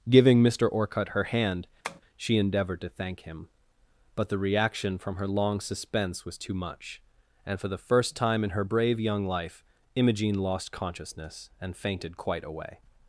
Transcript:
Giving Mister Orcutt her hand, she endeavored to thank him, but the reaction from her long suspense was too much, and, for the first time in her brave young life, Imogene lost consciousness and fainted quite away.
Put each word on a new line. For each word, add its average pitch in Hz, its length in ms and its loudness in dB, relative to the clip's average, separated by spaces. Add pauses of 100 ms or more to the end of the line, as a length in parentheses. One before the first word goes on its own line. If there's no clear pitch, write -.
Giving 127 320 10
Mister 117 260 4
Orcutt 104 420 -2
her 101 160 -2
hand, 98 420 -2 (480)
she 113 220 0
endeavored 98 440 0
to 90 60 -8
thank 92 340 -10
him, 80 260 -14 (680)
but 107 140 -2
the 101 100 -2
reaction 98 580 0
from 95 200 -8
her 98 100 -4
long 101 340 0
suspense 98 640 -6
was 87 140 -12
too - 160 -8
much, 87 480 -10 (420)
and, 95 140 -6
for - 80 -8
the 95 180 -6
first 123 300 2
time 113 300 2
in 101 60 0
her 101 140 0
brave 113 380 2
young 104 240 0
life, 90 400 -6 (320)
Imogene 107 420 2
lost 95 340 -2
consciousness 80 880 -10
and 92 160 -8
fainted 90 440 -6
quite 85 260 -4
away. 78 360 -12 (300)